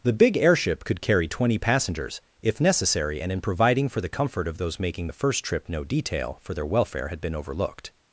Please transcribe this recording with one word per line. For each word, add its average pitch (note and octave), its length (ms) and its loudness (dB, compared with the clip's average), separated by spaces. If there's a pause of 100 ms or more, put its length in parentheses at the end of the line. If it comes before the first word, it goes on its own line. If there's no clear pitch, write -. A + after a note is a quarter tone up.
The B2 100 2
big G#3 220 6
airship C#3+ 480 4
could - 160 -2
carry F2+ 280 2
twenty A#2 320 0
passengers, G2+ 600 -2 (200)
if A2 180 0
necessary, D#2+ 640 0
and F2 100 -4
in F#2+ 80 -2
providing A#2 480 2
for A2+ 140 -4
the F2 80 -6
comfort A2+ 380 -2
of D#2+ 100 -6
those F2 220 -4
making F2 300 -4
the - 60 -6
first - 300 -2
trip - 240 -4
no D#2 160 -4
detail C#2+ 580 -4
for - 120 -10
their D#2+ 120 -4
welfare D#2 440 0
had E2 100 -6
been D#2+ 160 -4
overlooked. D2 560 -6 (220)